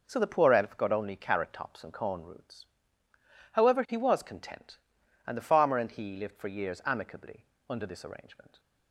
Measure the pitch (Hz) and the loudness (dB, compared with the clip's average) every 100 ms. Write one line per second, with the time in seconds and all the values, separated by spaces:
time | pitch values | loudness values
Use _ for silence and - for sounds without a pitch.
0 | _ 262 208 - 151 113 101 - 107 107 | _ -2 -2 4 6 6 4 -4 0 0
1 | 101 95 - 92 80 - - - 82 - | -2 -10 0 0 0 -8 -14 -14 -18 -8
2 | 107 92 82 - _ - - _ _ _ | -6 -6 -12 -20 _ -20 -20 _ _ _
3 | _ _ _ - - - 233 254 233 233 | _ _ _ -20 -2 4 4 4 -2 -2
4 | 254 185 - 92 - - - - _ _ | 0 0 -2 -16 -14 -16 -18 -20 _ _
5 | _ _ - 117 - 156 147 127 113 - | _ _ -8 -8 2 4 4 0 -2 -8
6 | 104 95 101 _ 101 101 95 90 - 120 | -10 -8 -10 _ -10 -6 -6 -4 -4 -6
7 | 92 - - - _ _ _ 120 104 90 | -6 -14 -18 -20 _ _ _ -8 -8 -12
8 | 76 - - - - _ _ _ _ | -14 -16 -18 -20 -20 _ _ _ _